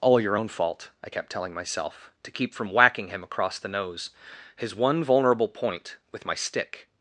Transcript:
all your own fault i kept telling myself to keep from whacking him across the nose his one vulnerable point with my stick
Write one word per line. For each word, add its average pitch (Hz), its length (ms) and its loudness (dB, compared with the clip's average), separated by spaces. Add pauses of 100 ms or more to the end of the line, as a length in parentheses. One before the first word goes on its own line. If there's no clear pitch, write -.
all 127 180 6
your 104 160 0
own 110 140 0
fault - 440 -4 (120)
i - 60 -12
kept - 240 -8
telling 90 240 -6
myself 87 560 -8 (100)
to - 80 -18
keep - 240 -6
from 104 180 -6
whacking 117 360 6
him 90 160 -10
across 95 340 -4
the - 100 -10
nose 95 440 -6 (440)
his 107 200 -8
one 139 280 0
vulnerable 127 460 4
point - 480 -8 (140)
with - 120 -12
my 85 120 -4
stick - 520 -8 (140)